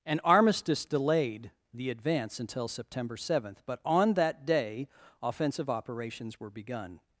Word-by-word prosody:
An 155 0 0
armistice 175 -4 +6
delayed 140 -7 0 0.2
the 125 +2 -5
advance 130 -1 -2
until 120 +1 -5
September 120 +1 -7
seventh, 110 - -3
but 125 -2 -6
on 190 +7 +5
that 160 -6 +1
day 135 -5 0 0.3
offensive 140 +5 -2
operations 115 -1 -6
were 110 - -11
begun. 105 -5 -10
125 Hz, 135 wpm, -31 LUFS, 115-155 Hz, 0.3 s, armistice